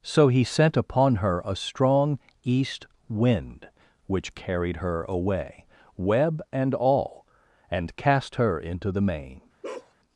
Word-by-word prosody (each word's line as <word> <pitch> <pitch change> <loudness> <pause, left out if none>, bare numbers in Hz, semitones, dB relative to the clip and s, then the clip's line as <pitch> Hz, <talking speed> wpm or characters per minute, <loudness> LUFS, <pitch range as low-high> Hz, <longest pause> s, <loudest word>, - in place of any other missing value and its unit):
So 150 -4 +6
he 130 0 +4
sent 155 +6 +3
upon 130 -2 +3
her 95 -3 -1
a 95 -2 -4
strong 140 +8 +2 0.3
east 125 0 -1 0.2
Wind, 105 - -1 0.4
which - - -4
carried 90 -2 -4
her 85 -1 -3
away, 95 +1 -4 0.3
web 140 - +1
and 135 0 0
all, 135 +1 +1 0.4
and 85 -1 -4
cast 140 -2 +2
her 120 -4 +2
into 90 +4 -6
the 100 - -2
main. 75 -10 -4
110 Hz, 130 wpm, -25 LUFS, 90-135 Hz, 0.4 s, So